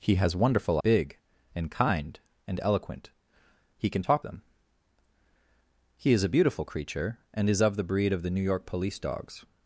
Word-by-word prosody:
He 105 - +3
has 90 -2 +2
wonderful 110 +1 +2
big, 110 -11 +3 0.4
and 85 -3 -5
kind, 75 - 0 0.3
and 90 - -5
eloquent. 100 0 -2 0.7
He - - -2
can - - -2
talk - - +2
them. - - -13 1.5
He 140 - +1
is 105 -5 +5
a - - +1
beautiful - - +3
creature, 115 +2 -6
and 105 -1 0
is 105 +1 +3
of 105 -1 +4
the 105 -4 -2
breed 100 +1 +1
of 90 -3 -2
the 90 - -3
New 95 +1 -1
York 95 -1 -1
police 95 +2 -4
dogs. - - -8
100 Hz, 175 wpm, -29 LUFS, 90-105 Hz, 1.5 s, is